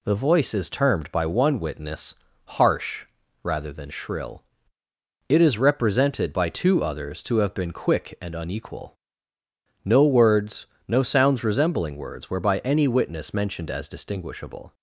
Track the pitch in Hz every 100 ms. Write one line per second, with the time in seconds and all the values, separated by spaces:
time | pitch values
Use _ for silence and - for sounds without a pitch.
0 | - 104 135 170 - 107 107 - 139 90
1 | 78 82 80 98 143 123 80 - 76 78
2 | - - _ _ - - 113 73 - -
3 | - _ _ _ 87 78 73 73 71 -
4 | - 85 62 52 _ _ _ _ _ _
5 | _ _ _ 165 165 104 135 - 113 98
6 | 143 - 85 92 87 - 180 185 78 73
7 | 73 - - 110 101 - 87 - - 151
8 | - - 87 82 82 104 - 50 - _
9 | _ _ _ _ _ _ _ _ 98 123
10 | 151 127 113 107 107 - - _ - 120
11 | 131 139 135 131 113 107 165 131 78 71
12 | 67 67 - 92 98 95 - 147 143 123
13 | - 82 - 101 104 - 78 71 71 78
14 | - 98 80 71 71 50 - _